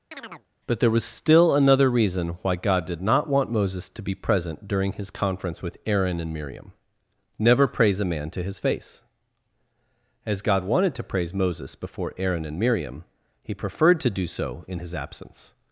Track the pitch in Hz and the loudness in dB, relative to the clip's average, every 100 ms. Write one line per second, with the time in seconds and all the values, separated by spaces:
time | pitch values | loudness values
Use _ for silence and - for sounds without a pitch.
0 | _ 294 226 160 _ _ - 120 117 113 | _ -14 -12 -14 _ _ -6 2 2 2
1 | - - - 160 175 143 139 135 135 120 | 0 -4 4 6 6 6 4 6 4 4
2 | 104 90 85 85 95 90 104 92 85 82 | 2 2 -2 -2 -2 0 2 0 0 -4
3 | 98 135 147 139 - 117 98 92 - - | 0 0 2 0 0 0 0 -2 -8 -8
4 | 98 92 - 101 85 78 101 98 98 95 | -6 -4 0 0 0 -8 -4 0 0 -4
5 | 101 - 98 92 87 82 87 - - 101 | -10 -2 -2 -2 -4 -4 -8 -6 -2 0
6 | 92 85 82 78 71 55 50 _ _ _ | 2 0 -4 -6 -6 -10 -16 _ _ _
7 | _ _ _ - 110 120 139 - 110 98 | _ _ _ 0 4 6 4 4 2 4
8 | 95 80 78 92 90 98 139 92 - - | 0 -2 -4 -4 -6 -2 -2 -2 -6 -16
9 | _ _ _ _ _ _ _ _ _ _ | _ _ _ _ _ _ _ _ _ _
10 | _ _ 113 101 - 98 92 135 190 - | _ _ -4 -2 2 0 2 0 0 -2
11 | - 95 87 95 92 80 69 - 95 - | -4 -2 -2 0 0 0 -8 -10 -10 -6
12 | 85 - 95 87 78 78 120 107 69 69 | -6 -2 -2 -2 -4 -2 0 0 -2 -10
13 | - _ _ _ - 101 101 - 165 175 | -16 _ _ _ -10 -6 -6 2 4 4
14 | - 95 87 - 71 65 - 87 80 78 | 2 0 -4 -2 -4 -6 -8 -6 -6 -6
15 | 69 - - - - _ _ | -8 -12 -16 -18 -20 _ _